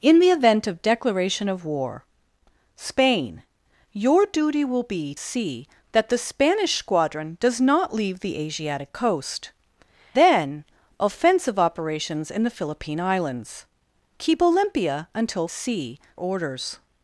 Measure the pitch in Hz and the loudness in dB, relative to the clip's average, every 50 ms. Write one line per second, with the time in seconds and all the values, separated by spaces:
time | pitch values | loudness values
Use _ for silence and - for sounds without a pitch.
0 | - 277 320 330 359 359 359 311 254 226 214 214 - 214 175 170 - 214 233 226 | 8 8 8 8 8 6 4 6 6 4 4 4 0 -4 -8 -2 0 0 0 2
1 | - 247 196 185 180 190 - - 208 196 190 180 170 156 151 139 131 120 - 123 | 0 -2 0 0 -2 -2 -2 -4 -2 -4 -4 -4 -4 -6 -4 -4 -4 -6 -6 -12
2 | _ _ _ _ _ _ _ _ _ _ _ _ _ _ _ - - - - - | _ _ _ _ _ _ _ _ _ _ _ _ _ _ _ -14 -14 -6 0 2
3 | 262 262 247 185 135 104 82 - - _ _ _ _ _ _ _ _ _ _ 202 | 2 4 2 0 -2 -6 -10 -14 -20 _ _ _ _ _ _ _ _ _ _ -2
4 | 208 254 302 381 415 403 - 311 302 302 294 294 294 262 247 247 240 - 208 170 | 2 4 4 4 4 2 0 -2 0 0 0 0 -2 0 -2 -2 -2 -2 -6 -6
5 | 151 143 143 - - - - 254 226 165 127 113 135 _ _ _ _ _ - 220 | -4 -6 -8 -10 -12 -6 -6 -4 -4 -4 -6 -8 -14 _ _ _ _ _ 0 0
6 | 220 - 247 240 - - - - 277 311 381 440 392 - - - - - 196 170 | 2 2 -2 -2 -2 -10 -2 0 2 2 2 0 0 -2 -4 -6 -4 0 0 2
7 | 160 151 - 156 156 160 165 - - 247 240 233 254 262 277 330 - - - 220 | 2 0 -2 -8 -10 -10 -8 -2 -2 -2 0 2 2 4 4 2 0 -2 -4 -4
8 | 208 190 185 185 - 196 - - 151 156 156 - 156 151 143 139 139 _ - - | -4 -4 -4 -6 -8 -8 -6 -6 -6 -6 -6 -8 -6 -6 -6 -6 -8 _ -8 -2
9 | 247 233 185 143 127 - - - - - _ _ _ _ _ _ _ _ _ _ | 0 0 0 -2 -4 -10 -12 -12 -14 -16 _ _ _ _ _ _ _ _ _ _
10 | _ _ _ 254 330 370 302 185 151 139 147 147 147 _ _ _ _ _ _ _ | _ _ _ 6 6 6 6 4 0 -2 -8 -12 -14 _ _ _ _ _ _ _
11 | 196 202 - - - 339 381 370 - 262 202 196 175 170 - - 160 160 156 156 | -2 -2 -2 2 4 4 4 4 0 0 2 2 2 2 2 -2 -6 -4 -4 -4
12 | - - 160 151 156 - - 208 226 240 - - 180 147 151 _ - 156 151 165 | -6 -6 -6 -6 -6 -4 -2 -2 -2 -2 -2 -4 -6 -6 -6 _ -8 -8 -6 -4
13 | 175 190 190 185 170 143 127 123 107 - - - - _ _ _ _ _ _ _ | 0 0 0 0 0 -4 -6 -8 -10 -12 -16 -18 -20 _ _ _ _ _ _ _
14 | _ _ _ _ - - 320 320 349 349 330 381 415 403 - - 190 151 135 147 | _ _ _ _ 0 0 2 4 4 4 4 4 2 0 0 -2 0 0 -2 -4
15 | 160 _ _ 220 226 226 - 185 165 170 - - - 254 233 190 139 117 123 - | -6 _ _ -4 -4 -2 -2 -4 -4 -4 -6 -8 -4 -4 -4 -4 -4 -8 -10 -16
16 | _ _ _ - 180 180 190 185 170 143 131 123 - - - - _ _ _ _ | _ _ _ -8 -6 -4 -4 -4 -4 -6 -6 -8 -10 -10 -12 -14 _ _ _ _